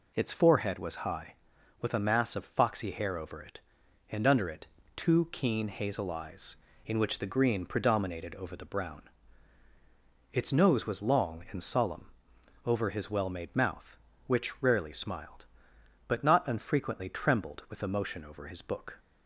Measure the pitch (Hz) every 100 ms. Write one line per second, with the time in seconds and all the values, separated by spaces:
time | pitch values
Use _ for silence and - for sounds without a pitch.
0 | _ - 107 - 170 156 104 90 90 -
1 | 98 82 82 - _ _ _ _ 120 110
2 | 104 117 117 98 - - 117 - 104 -
3 | 104 87 78 78 76 - _ _ _ _
4 | _ 107 120 135 90 78 - - _ -
5 | - 165 165 - 123 110 107 - 101 98
6 | 95 80 80 90 - - _ - - 110
7 | 107 - 101 131 131 101 90 117 117 110
8 | 95 82 85 90 92 85 78 98 87 78
9 | - _ - - - _ - - - _
10 | _ _ _ 127 - 135 190 127 - 98
11 | 107 135 87 82 - 95 - 127 107 80
12 | - - _ - _ - 120 117 107 104
13 | 92 104 95 90 85 131 117 - - -
14 | _ _ - 123 - - 131 110 78 76
15 | - 85 76 - - - _ - - _
16 | - 120 147 170 - 113 - 147 - 113
17 | 95 - - 120 73 73 - - 98 101
18 | 95 90 76 76 76 85 - 101 - -
19 | _ _